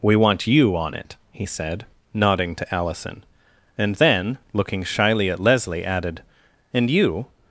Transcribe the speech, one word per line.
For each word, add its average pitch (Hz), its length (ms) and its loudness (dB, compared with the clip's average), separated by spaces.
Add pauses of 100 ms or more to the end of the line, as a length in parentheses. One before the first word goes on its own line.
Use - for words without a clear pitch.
"We 107 140 4
want 107 320 4
you 117 280 4
on 82 180 -4
it," - 220 -14 (160)
he - 140 -10
said, 82 400 -8 (280)
nodding 95 420 2
to - 200 -6
Allison - 480 -6 (580)
and 104 140 0
then, 117 420 2 (160)
looking 98 300 -2
shyly 104 480 0
at 85 80 -6
Leslie, 95 440 0
added, 87 380 -4 (500)
"And 120 160 2
you?" 131 380 0 (240)